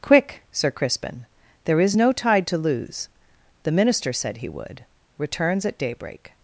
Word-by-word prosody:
"Quick, 280 -2 +5
Sir 145 - +1
Crispin; 125 -3 -3 0.4
there 160 -1 +3
is 200 +4 +4
no 235 +4 +6
tide 215 -7 +3
to 175 - 0
lose. 150 -7 -3 0.6
The 155 - -1
minister 200 - +3
said 120 - -3
he - - -8
would - - -13 0.3
returns 170 +6 -1
at - - -4
daybreak." 125 -4 -8
170 Hz, 160 wpm, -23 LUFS, 140-210 Hz, 0.6 s, no